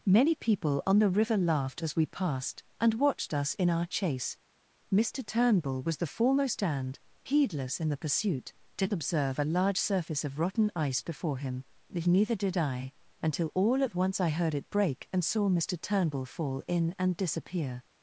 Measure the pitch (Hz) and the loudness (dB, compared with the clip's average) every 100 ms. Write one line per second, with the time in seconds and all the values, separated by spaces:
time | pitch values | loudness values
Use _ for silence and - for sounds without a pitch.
0 | - 196 285 320 - 208 151 143 - 202 | 6 4 4 2 0 2 2 0 2 4
1 | 208 185 220 214 170 151 135 - 156 - | 4 2 2 2 2 2 -2 -4 -4 0
2 | 160 - 180 135 - - _ _ 226 220 | -2 0 -2 -2 -6 -10 _ _ 0 4
3 | 285 - - 147 147 - 175 170 175 - | 0 0 -4 -2 -2 0 0 0 -2 -2
4 | 180 131 - - _ _ _ _ _ 196 | -2 -2 -6 -10 _ _ _ _ _ 0
5 | 226 - 226 233 247 202 139 131 151 160 | 0 -4 -4 0 4 2 0 -2 -4 -2
6 | 156 - 240 269 277 - 180 143 131 - | -4 0 0 2 -2 -2 -2 -2 -4 -8
7 | - - - 294 254 147 127 - 156 143 | -16 -20 -2 2 2 0 -4 -2 -2 -2
8 | 151 - 214 135 - - - - 196 185 | -2 -2 0 -2 -4 -20 -18 -4 -2 -2
9 | - 160 139 135 147 175 190 190 - 196 | 0 0 0 0 0 2 2 0 0 -2
10 | 160 151 143 139 175 - 208 170 143 127 | 0 -4 -4 -2 -2 2 0 2 -2 -2
11 | - 160 165 131 135 127 - - _ 180 | -6 -4 -4 -2 -4 -6 -8 -20 _ -2
12 | 165 185 208 220 196 180 147 127 131 _ | 2 4 2 0 0 0 -2 -2 -6 _
13 | - _ 160 143 160 185 208 262 262 175 | -20 _ -2 0 -2 2 2 2 0 0
14 | 185 190 175 156 165 147 - 202 190 131 | -2 0 0 2 0 -2 -2 0 0 -2
15 | - 185 - 220 202 180 - 175 - 202 | -2 -2 0 0 2 2 0 -6 -2 0
16 | 170 139 131 - 147 135 - 175 165 - | 2 -2 -6 -4 -4 -4 -2 0 0 0
17 | 185 180 180 - - 180 139 123 _ _ | -2 0 -2 -4 -4 -4 -4 -6 _ _